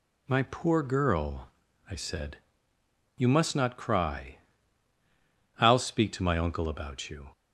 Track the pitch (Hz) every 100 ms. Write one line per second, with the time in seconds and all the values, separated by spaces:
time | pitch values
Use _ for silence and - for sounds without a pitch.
0 | _ _ - 131 131 - 170 165 135 135
1 | 143 85 73 69 - _ _ _ - 90
2 | - 85 73 - _ _ _ _ _ _
3 | _ - 123 147 160 147 123 - - 101
4 | 80 71 65 - _ _ _ _ _ _
5 | _ _ _ _ _ - 117 123 - -
6 | 104 - 92 82 85 80 80 73 73 69
7 | - 76 69 _ _